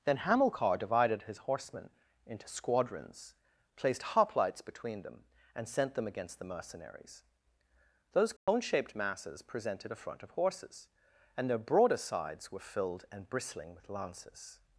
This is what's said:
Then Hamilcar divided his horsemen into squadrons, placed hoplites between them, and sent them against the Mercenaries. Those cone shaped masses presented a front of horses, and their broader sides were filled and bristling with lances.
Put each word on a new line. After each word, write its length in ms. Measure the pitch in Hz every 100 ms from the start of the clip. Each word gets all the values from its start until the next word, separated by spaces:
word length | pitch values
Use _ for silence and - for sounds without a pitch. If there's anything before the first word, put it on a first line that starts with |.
Then 120 | - 135
Hamilcar 600 | 175 247 139 - 107 95
divided 460 | 101 117 120 107
his 140 | - 104
horsemen 520 | - 135 - - - _ _ _ -
into 220 | 110 -
squadrons, 840 | - - 123 123 87 64 - - _ _ _ _ -
placed 260 | 135 123
hoplites 600 | - 226 208 131 104 -
between 400 | - - 120 104
them, 220 | - - _ _ _
and 140 | - 113
sent 260 | - 135
them 140 | - 110
against 300 | 101 90 -
the 80 | 92
Mercenaries. 760 | 87 - 85 69 - - - _ _ _ _ _ _ _ _ _
Those 200 | - 220
cone 300 | - - 233
shaped 340 | 233 156 120 107
masses 460 | 101 95 - 71
presented 500 | - 120 107 98 -
a 40 | 113
front 260 | - -
of 100 | -
horses, 560 | - 185 - - - - _ _ _ _ -
and 140 | 127
their 80 | 117
broader 400 | 110 165 240 127
sides 520 | - 95 78 78 -
were 100 | 95
filled 440 | - 107 95 90 -
and 180 | 101 95
bristling 440 | 127 - 98 80
with 160 | 87 -
lances. 680 | 98 92 90 - - - - _